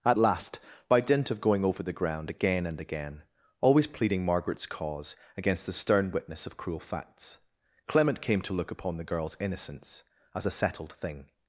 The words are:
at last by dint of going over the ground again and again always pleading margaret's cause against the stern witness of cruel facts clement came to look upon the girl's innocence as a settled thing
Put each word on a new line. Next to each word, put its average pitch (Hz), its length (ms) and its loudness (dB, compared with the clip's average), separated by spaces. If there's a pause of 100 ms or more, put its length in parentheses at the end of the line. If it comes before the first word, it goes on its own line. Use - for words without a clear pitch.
at 123 140 6
last 107 440 2 (280)
by 123 120 8
dint 139 300 2
of 107 100 -4
going 101 240 4
over 92 180 0
the 87 100 -4
ground 80 380 -4
again 92 360 0
and 80 140 -6
again 76 440 -8 (360)
always 143 260 6
pleading 98 380 0
margaret's 87 420 0
cause 76 500 -6 (200)
against 95 300 0
the 95 60 -4
stern 98 400 2
witness 82 340 -4
of - 100 -10
cruel 82 240 -6
facts - 580 -6 (480)
clement 151 360 2
came 104 200 0
to - 120 -6
look 90 160 -2
upon 87 280 -6
the 82 60 -8
girl's 80 360 -4
innocence - 640 -4 (300)
as 92 120 -2
a 98 40 2
settled 85 420 0
thing 73 340 -10 (240)